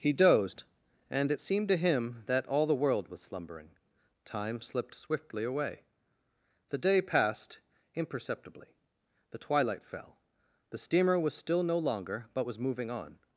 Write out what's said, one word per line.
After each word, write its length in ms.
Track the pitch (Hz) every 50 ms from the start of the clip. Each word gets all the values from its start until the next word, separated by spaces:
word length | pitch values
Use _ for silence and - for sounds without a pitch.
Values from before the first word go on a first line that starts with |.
He 120 | - 151 143
dozed, 500 | 139 185 180 143 110 98 92 - - - _ _ _ _ _ _ _ _ _
and 200 | 135 135 143 139
it 80 | 147
seemed 300 | - - - 190 208 214
to 80 | 196 196
him 480 | 160 175 180 156 127 117 120 120 113 110
that 200 | - 127 131 131
all 200 | - 135 147 156
the 80 | 151 151
world 340 | 123 143 139 123 104 87 -
was 120 | 90 -
slumbering. 500 | - - - 92 87 82 82 78 78 82 _ _ _ _ _ _ _ _ _ _
Time 380 | _ - - 107 104 107 117 117
slipped 340 | - - - 127 120 - -
swiftly 480 | - - _ 156 147 - _ - 107
away. 400 | 110 120 127 147 147 107 92 - _ _ _ _ _ _ _ _ _ _ _ _ _ _ _ _ _ _
The 80 | -
day 240 | 131 127 185 196 190
passed 580 | 190 - - 139 110 107 107 - - - - - _ _ _ _ _ _ _
imperceptibly; 800 | 165 165 - - 131 - - 120 - _ - - - - _ _ _ _ _ _ _ _ _ _ _ _ _
the 80 | - -
twilight 440 | - - 147 147 135 113 101 -
fell... 380 | - - - - - 64 - _ _ _ _ _ _ _ _ _ _ _
The 60 | -
steamer 420 | - - - - 175 185 185 180 180
was 160 | 160 151 -
still 300 | - - - 170 180 180
no 120 | 170 170
longer 500 | 170 160 143 113 101 90 90 98 117 113 -
but 140 | _ 131 123
was 140 | 123 107 104
moving 320 | 123 135 123 123 120 113
on. 260 | 123 110 80 76 78 _ _ _ _